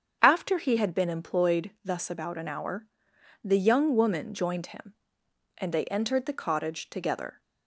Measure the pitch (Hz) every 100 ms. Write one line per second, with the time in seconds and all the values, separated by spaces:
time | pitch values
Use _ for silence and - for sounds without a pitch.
0 | _ _ 240 339 - 381 277 226 208 170
1 | 175 165 165 180 175 170 165 _ 190 170
2 | - 170 160 170 165 147 151 190 220 _
3 | _ _ - _ 190 196 190 254 311 226
4 | 226 165 - 135 175 175 - - - _
5 | _ _ _ _ _ - 180 160 - 202
6 | 220 262 262 285 - 156 160 160 - 190
7 | 170 127 64 - _ _